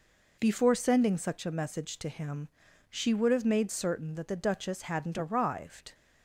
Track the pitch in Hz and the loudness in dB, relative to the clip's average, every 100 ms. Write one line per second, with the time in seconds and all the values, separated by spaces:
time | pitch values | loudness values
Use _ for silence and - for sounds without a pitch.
0 | _ _ _ _ 220 - 247 240 - 247 | _ _ _ _ 0 4 4 4 4 4
1 | 233 180 - - 175 160 156 - 151 - | 4 2 -2 -4 -4 -4 -4 -6 -8 -8
2 | 156 - 147 147 147 _ _ _ _ - | -10 -8 -8 -8 -10 _ _ _ _ -2
3 | 233 214 233 254 220 214 214 - 175 - | 0 4 4 4 4 2 2 -2 -2 -2
4 | 156 156 160 185 214 190 - 185 - 160 | -6 -8 -6 -2 -2 -2 -6 -8 -4 -4
5 | 160 165 160 233 196 107 - - - - | -4 -6 -2 0 0 -4 -10 -18 -20 -20
6 | _ _ | _ _